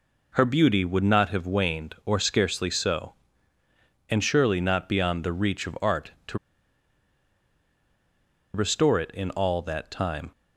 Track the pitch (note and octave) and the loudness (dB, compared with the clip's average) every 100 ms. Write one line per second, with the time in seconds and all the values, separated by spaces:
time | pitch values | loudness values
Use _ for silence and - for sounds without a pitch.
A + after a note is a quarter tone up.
0 | _ _ _ - B2+ C#3+ D3+ G2+ F2+ F#2+ | _ _ _ 0 2 4 4 4 0 0
1 | G2 G#2 G2+ G2 F2 G2+ F2+ D#2+ D#2+ - | 4 4 2 -2 -2 0 0 -2 -10 -12
2 | - G#2 - - F#2 - F#2 - G2+ D#2+ | -4 -2 0 2 0 0 -4 -2 -2 -4
3 | - _ _ _ _ _ _ _ _ _ | -6 _ _ _ _ _ _ _ _ _
4 | _ A2 - D3 B2 F#2 F#2 F#2 - G2 | _ -2 2 2 2 2 2 0 0 0
5 | F2+ E2+ F2 F2 G2+ F2+ - - G#2 E2 | 0 -2 -4 -2 -2 -2 -8 -4 -2 -2
6 | - _ - - _ _ _ _ _ _ | -6 _ -12 -12 _ _ _ _ _ _
7 | _ _ _ _ _ _ _ _ _ _ | _ _ _ _ _ _ _ _ _ _
8 | _ _ _ _ _ G2 G#2 - D#3 G2 | _ _ _ _ _ -2 -2 2 4 4
9 | D#2 - F#2 - F#2+ F2 E2 D#2 - - | 0 -6 -6 0 0 0 -2 -6 -8 -4
10 | F2+ D2+ D#2+ _ _ | -2 -2 -8 _ _